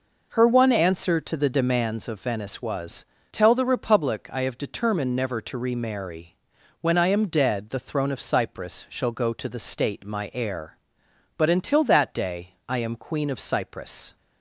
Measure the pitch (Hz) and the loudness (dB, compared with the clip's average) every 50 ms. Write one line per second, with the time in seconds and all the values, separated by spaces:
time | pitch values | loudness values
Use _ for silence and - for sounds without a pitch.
0 | _ _ _ _ _ _ - 226 226 240 233 254 262 262 254 175 165 185 190 - | _ _ _ _ _ _ 4 4 4 6 8 6 6 6 4 4 4 2 2 0
1 | - - 170 160 - - - 139 143 135 123 143 127 127 127 123 117 113 110 110 | 0 0 0 0 0 -4 -2 0 0 2 2 2 2 2 2 2 0 0 -2 -4
2 | - - 110 101 - 127 117 110 107 95 - - - 113 104 90 85 85 - - | -6 -6 -8 -6 -4 -4 -4 -4 -6 -8 -8 -6 -6 -4 -4 -4 -6 -8 -12 -14
3 | - _ _ _ _ _ - - 214 220 240 240 262 247 262 - - - 220 185 | -18 _ _ _ _ _ 0 4 6 6 6 4 2 0 0 -2 4 4 4 4
4 | 151 131 113 104 _ - - 131 131 131 123 - 143 131 - - - 233 208 170 | 4 0 -2 -2 _ -8 -4 -2 -2 -2 -2 -4 -8 -8 -6 -2 -2 0 0 0
5 | 135 127 123 123 131 120 123 113 - - - 123 123 127 123 120 117 113 107 101 | 0 0 0 0 -2 -2 -2 -4 -6 -6 -6 -4 -4 -4 -2 -2 -4 -4 -4 -6
6 | 98 90 82 82 85 - _ _ _ _ _ _ _ _ _ _ - 165 170 175 | -6 -8 -8 -12 -14 -16 _ _ _ _ _ _ _ _ _ _ -2 0 2 2
7 | 175 185 196 208 220 175 - 156 139 123 107 101 104 107 - 123 - - - 139 | 2 2 2 0 0 0 2 2 2 2 2 -2 -4 -6 -8 -8 -8 -2 -2 -2
8 | 135 139 139 - - - - 131 120 - _ - 90 90 - - - _ - - | 0 0 -2 -6 -4 0 0 0 0 0 _ -10 -10 -10 -10 -14 -16 _ -6 -4
9 | - 120 113 - 123 117 113 - - 117 113 113 - - - - 143 110 101 - | -4 -4 -2 0 -2 -2 -2 -2 -8 -8 -8 -8 -10 -10 -4 -2 -2 -2 -2 -6
10 | - 101 107 104 104 - - 127 117 107 95 82 78 78 _ _ _ _ _ _ | -8 -6 -6 -6 -6 -6 -6 -6 -4 -4 -4 -6 -8 -12 _ _ _ _ _ _
11 | _ _ _ _ _ _ _ - 156 151 175 185 - - 277 302 302 226 185 151 | _ _ _ _ _ _ _ 0 2 4 4 2 2 2 2 2 4 6 4 4
12 | 135 - _ 120 104 92 90 87 90 - _ _ _ - 127 123 117 113 117 - | 4 2 _ -4 -2 -2 -4 -6 -10 -14 _ _ _ -4 -4 -2 -2 -4 -4 -8
13 | - - 160 151 151 147 131 - - - 127 110 95 _ - - - - - - | -8 -6 -4 -4 -2 -2 -4 -6 -4 -4 -4 -4 -4 _ -10 -12 -12 -12 -12 -14
14 | - - - _ _ _ _ _ | -14 -16 -18 _ _ _ _ _